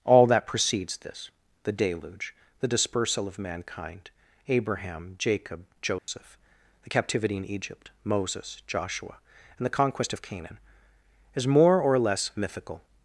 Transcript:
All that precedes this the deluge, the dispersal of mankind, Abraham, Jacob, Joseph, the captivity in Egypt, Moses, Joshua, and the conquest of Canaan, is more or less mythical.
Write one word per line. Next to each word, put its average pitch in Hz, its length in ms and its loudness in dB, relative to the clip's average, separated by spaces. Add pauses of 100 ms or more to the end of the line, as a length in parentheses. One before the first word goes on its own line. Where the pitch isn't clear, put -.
All 123 240 10
that 117 200 2
precedes - 500 -4
this - 320 -16 (340)
the 107 80 -2
deluge, 92 640 -4 (260)
the 131 80 -2
dispersal 117 600 0
of 95 100 -10
mankind, 87 720 -10 (380)
Abraham, 95 720 -2
Jacob, 92 460 -2 (160)
Joseph, - 580 -8 (440)
the - 60 -20
captivity 107 480 -2
in 95 100 -6
Egypt, - 460 -10 (140)
Moses, 101 600 -4
Joshua, - 520 -8 (400)
and 123 80 -4
the - 100 -4
conquest 135 380 0
of - 100 -8
Canaan, 92 380 -12 (760)
is 127 120 -2
more 165 340 8
or 135 180 2
less 104 380 0
mythical. 92 480 -6 (200)